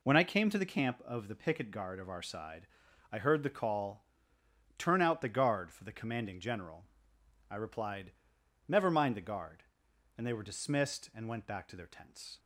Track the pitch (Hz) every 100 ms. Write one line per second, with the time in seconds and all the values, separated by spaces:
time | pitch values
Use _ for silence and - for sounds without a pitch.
0 | 127 147 175 202 214 208 185 - 131 123
1 | - 120 101 110 - 156 123 104 92 95
2 | 95 90 - 87 78 82 - _ - -
3 | - 107 120 156 139 - 113 104 101 104
4 | _ _ _ _ _ _ _ - 165 185
5 | 170 165 127 113 131 104 85 - 98 -
6 | 113 117 107 92 101 117 87 80 98 _
7 | _ _ _ _ _ 104 107 - 104 98
8 | 92 _ _ _ _ _ - 202 185 160
9 | 139 104 85 101 80 - _ _ _ _
10 | _ - 120 113 104 - - 143 139 -
11 | - 113 113 113 - 101 - 92 87 -
12 | - - - -